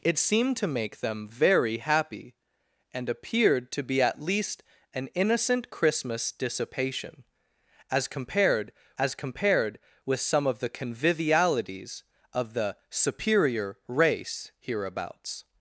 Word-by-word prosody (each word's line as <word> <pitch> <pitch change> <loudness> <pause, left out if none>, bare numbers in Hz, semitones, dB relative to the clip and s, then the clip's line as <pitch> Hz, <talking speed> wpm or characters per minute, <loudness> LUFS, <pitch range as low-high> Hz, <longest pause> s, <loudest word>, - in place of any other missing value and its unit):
It 170 -1 +2
seemed 235 - +3
to 210 -4 0
make 120 - -4
them 110 -1 -4
very 115 - +4
happy, 155 -1 -1 0.6
and 125 -1 -6
appeared 125 - +2
to 145 - -2
be 135 +1 +1
at - - +2
least 195 +6 -1 0.3
an 130 0 -4
innocent 235 +6 +2
Christmas 125 -7 0
dissipation, 130 +1 -4 0.7
as 130 0 +2
compared 135 - +1 0.3
as 130 0 +1
compared 135 - +1 0.3
with 135 -1 0
some 150 0 +2
of 130 -5 0
the 120 - -3
convivialities 155 - +1 0.3
of 125 -3 -3
the 105 -5 -2
"superior 125 - +1
race" 155 +7 +1
hereabouts. 95 -3 -6
135 Hz, 120 wpm, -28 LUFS, 120-170 Hz, 0.7 s, very